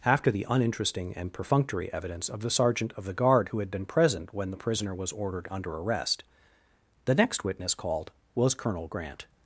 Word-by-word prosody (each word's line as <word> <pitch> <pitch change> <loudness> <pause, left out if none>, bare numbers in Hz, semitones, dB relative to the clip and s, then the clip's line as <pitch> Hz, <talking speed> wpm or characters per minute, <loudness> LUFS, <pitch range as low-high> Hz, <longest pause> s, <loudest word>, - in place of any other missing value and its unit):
After 135 0 +5
the 100 0 -4
uninteresting 110 -6 +1
and 90 +1 -7
perfunctory 140 +5 0
evidence 90 0 -4
of 110 - -9
the 120 - -2
sergeant 120 -2 +3
of 105 - -9
the 95 - -5
guard 125 -2 +5
who 110 - -3
had 100 -2 -4
been 95 0 -5
present 160 +1 +3
when 100 -2 -4
the 95 - -7
prisoner 105 -3 -2
was 95 0 -3
ordered 95 -4 -6
under 95 -4 -6
arrest, 80 - 0 0.8
the - - +4
next - - +4
witness - - 0
called - - -4 0.2
was 130 +2 +4
Colonel 90 -11 -4
Grant. - - -9
105 Hz, 190 wpm, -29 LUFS, 95-120 Hz, 0.8 s, After